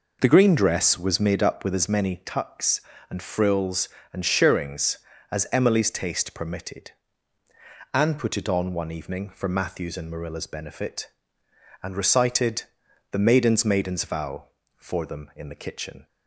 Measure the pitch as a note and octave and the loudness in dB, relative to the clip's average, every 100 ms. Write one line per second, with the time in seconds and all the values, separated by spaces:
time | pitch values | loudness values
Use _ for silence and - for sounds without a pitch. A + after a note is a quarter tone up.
0 | _ _ B2 E3 G3+ D3+ F#2+ E2+ - - | _ _ 6 8 8 6 4 4 0 0
1 | F#2 F2+ G#2 G2 G2+ - G2 F#2 - G#2 | 0 2 2 4 2 2 -2 -2 0 0
2 | F#2+ F2 - C3+ - - - - - - | 0 -4 -6 -6 -6 -6 -4 -4 -8 -20
3 | - F2+ - - G#2 G2 F#2+ F#2 - - | -12 -12 -8 2 2 2 0 -4 -8 -12
4 | _ F#2 F2 - D#3+ G#2 C#2+ D2 - - | _ -6 -4 2 4 4 -2 -4 -6 -6
5 | _ - _ G2+ - C3 B2 A2+ G#2+ - | _ -20 _ -6 -2 2 4 2 0 -4
6 | F2+ - - - E2 F2 - - - _ | -6 -6 -8 -8 -8 -8 -10 -16 -20 _
7 | _ _ _ _ _ _ - - - C3 | _ _ _ _ _ _ -20 -20 -4 0
8 | D#3 D3 A2 G#2+ F#2 F2+ F#2 F2 D#2+ E2 | 0 0 -4 -4 0 0 0 -4 -6 -8
9 | - F#2 G2+ - F#2 F#2 F2+ - F2 F2 | -8 -8 -8 -6 -2 -2 -4 -6 -8 -6
10 | E2 E2 E2+ D#2+ - D#2 D#2 - G#2 - | -8 -8 -6 -8 -8 -10 -12 -8 -8 -8
11 | - _ _ _ _ _ - - F#2 F#2+ | -14 _ _ _ _ _ -20 -12 -8 -2
12 | - B2+ B2 - A#2+ G#2+ - _ _ _ | 2 2 2 0 -2 -4 -12 _ _ _
13 | _ G2+ G#2 B2+ A#2 A2 A2 G2+ F#2 F2+ | _ 0 4 6 6 2 2 0 0 -6
14 | - D#2+ C#2+ C#2 _ _ _ _ - F2+ | -4 -4 -4 -8 _ _ _ _ -6 -4
15 | D#2+ D2 D2+ - D2 C#2+ - - - - | -4 -8 -12 -14 -12 -10 -10 -10 -12 -14
16 | - _ | -20 _